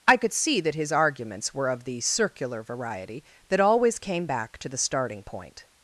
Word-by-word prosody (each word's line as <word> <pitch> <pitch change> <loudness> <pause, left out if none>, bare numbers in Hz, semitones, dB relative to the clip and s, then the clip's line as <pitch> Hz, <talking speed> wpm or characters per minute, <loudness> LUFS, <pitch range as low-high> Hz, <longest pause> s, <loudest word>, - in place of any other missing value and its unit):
I 250 +1 +10
could 230 -2 -2
see 300 - +3
that 155 -2 -1
his 155 -1 -3
arguments 125 -10 0
were 135 -1 -1
of 125 -1 -4
the 125 -2 -8
circular 125 - 0
variety 115 0 -9 0.3
that 190 - +2
always 230 +3 +5
came 175 -3 -4
back 115 -9 -5
to - - -9
the 130 - -10
starting 125 -7 -1
point. - - -15
135 Hz, 195 wpm, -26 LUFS, 120-190 Hz, 0.3 s, I